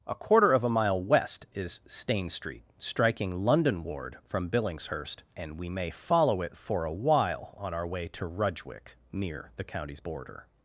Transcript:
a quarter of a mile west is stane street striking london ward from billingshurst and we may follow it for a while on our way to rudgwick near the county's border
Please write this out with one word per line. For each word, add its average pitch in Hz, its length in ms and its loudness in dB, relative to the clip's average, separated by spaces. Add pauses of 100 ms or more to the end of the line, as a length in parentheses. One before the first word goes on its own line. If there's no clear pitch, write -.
a 101 80 -2
quarter 208 360 6
of 127 120 6
a 120 60 2
mile 107 300 4
west 107 540 2
is 92 320 -4
stane 95 440 -2
street - 340 -6 (160)
striking 113 520 0 (140)
london 123 400 4
ward 71 360 -8 (100)
from 90 200 -2
billingshurst 85 760 -4 (120)
and 78 240 -8
we 87 100 -6
may 90 220 -4
follow 139 500 2
it - 160 -4
for 90 280 -4
a 80 80 -4
while 107 640 0
on 95 180 -6
our 85 120 -4
way 87 220 -4
to - 160 -8
rudgwick 85 680 -4 (160)
near 87 460 -6
the 98 80 -8
county's 73 340 -8
border 67 520 -12 (160)